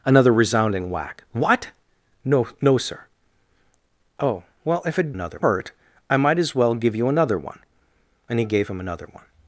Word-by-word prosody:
Another 130 -2 +7
resounding 110 -5 +2
whack. 85 -5 -8
"What?" - - +2 0.5
"No 130 -4 +2
no, 135 -2 +5
sir." - - -6 1.2
"Oh, - - -1 0.2
well, 170 +2 0
if 165 +1 -3
it 160 -6 0
another 85 - -9
hurt, - - +1 0.4
I 135 - +4
might 145 +4 +3
as 165 -5 0
well 120 -2 +3
give 115 -1 -1
you 120 +3 0
another 160 +4 +2
one." - - -13 0.7
And 115 0 0
he 115 - 0
gave 105 -1 0
him 95 -2 -8
another 85 -3 -9
one. - - -22
120 Hz, 170 wpm, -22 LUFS, 105-140 Hz, 1.2 s, Another